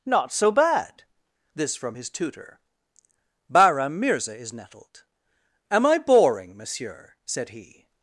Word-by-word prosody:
"Not 260 Hz, -2 st, 0 dB
so 210 Hz, 0 st, +2 dB
bad!" 305 Hz, +7 st, +1 dB, 0.5 s
This 150 Hz, -4 st, -4 dB
from 120 Hz, -3 st, -10 dB
his 125 Hz, +1 st, -11 dB
tutor. -, -, -10 dB, 0.9 s
Bahram 150 Hz, -4 st, +4 dB
Mirza 220 Hz, -, -2 dB
is 115 Hz, 0 st, -13 dB
nettled. 115 Hz, -4 st, -21 dB, 0.7 s
"Am 205 Hz, +5 st, +2 dB
I 310 Hz, +3 st, +5 dB
boring 235 Hz, -, +3 dB
monsieur?" 110 Hz, +2 st, -11 dB
said -, -, -6 dB
he. -, -, -22 dB
155 Hz, 125 wpm, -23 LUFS, -, 0.9 s, I